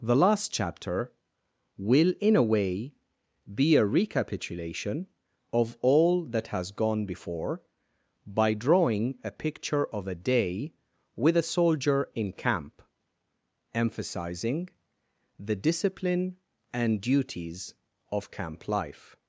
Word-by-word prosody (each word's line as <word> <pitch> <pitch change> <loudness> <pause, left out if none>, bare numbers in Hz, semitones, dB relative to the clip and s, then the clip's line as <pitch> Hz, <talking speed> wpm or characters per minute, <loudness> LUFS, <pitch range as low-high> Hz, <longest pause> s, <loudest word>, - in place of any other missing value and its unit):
The 120 +2 +3
last 205 +8 +4
chapter - - -3 0.6
will 140 - +4
in 215 +1 +6
a - - +7
way 110 +3 0 0.6
be 150 +7 +5
a - - +7
recapitulation 105 - -2 0.4
of 120 0 +1
all 165 +7 +5
that 115 -5 -3
has 90 +2 -4
gone 110 0 0
before 85 -3 -5 0.6
by 110 +2 +2
drawing 125 - +3
a 105 - -4
picture 150 +1 -2
of 100 -2 -5
a 90 - -4
day 115 - 0 0.5
with 160 +8 +4
a 165 0 +2
soldier 150 -5 +2
in 105 -4 -2
camp - - -3 0.9
emphasizing 115 - -3 0.7
the 105 +2 -3
discipline 180 - 0 0.3
and 115 -4 0
duties 100 -10 -2 0.4
of 105 0 -4
camp 80 -6 -8
life. - - -5
120 Hz, 110 wpm, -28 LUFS, 100-160 Hz, 0.9 s, a